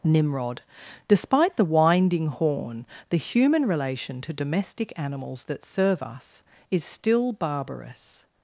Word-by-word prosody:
Nimrod, 145 -7 +1 0.5
despite 270 - +4
the 215 - +5
winding 165 +1 +4
horn, 140 -6 -3 0.2
the 170 - +2
human 275 - +3
relation 135 - -3
to 160 +5 -8
domestic 170 +10 -4
animals 140 -4 -7
that 150 - -7
serve 190 -1 0
us 130 - -12 0.3
is 180 -5 0
still 235 +2 +1
barbarous. 145 - -7
160 Hz, 120 wpm, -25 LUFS, 140-195 Hz, 0.5 s, the